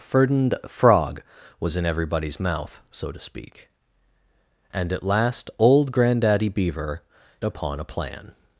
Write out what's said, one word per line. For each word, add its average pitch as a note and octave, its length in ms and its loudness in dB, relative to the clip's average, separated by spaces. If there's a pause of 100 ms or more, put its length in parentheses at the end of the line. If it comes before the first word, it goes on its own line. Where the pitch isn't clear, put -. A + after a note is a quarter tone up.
Ferdinand C3+ 540 2 (120)
Frog E2+ 540 4 (380)
was E2+ 180 -2
in F2 80 -2
everybody's D#2+ 540 -2
mouth, D#2+ 420 -4 (100)
so D#2 200 -8
to - 80 -14
speak. - 500 -16 (1040)
And F2+ 180 -4
at - 120 -4
last A2 460 0 (100)
old C3+ 320 4
Grandaddy A2 640 2
Beaver D#2 500 -4 (400)
upon D2 360 -6
a D2+ 40 -8
plan. C#2+ 480 -8 (280)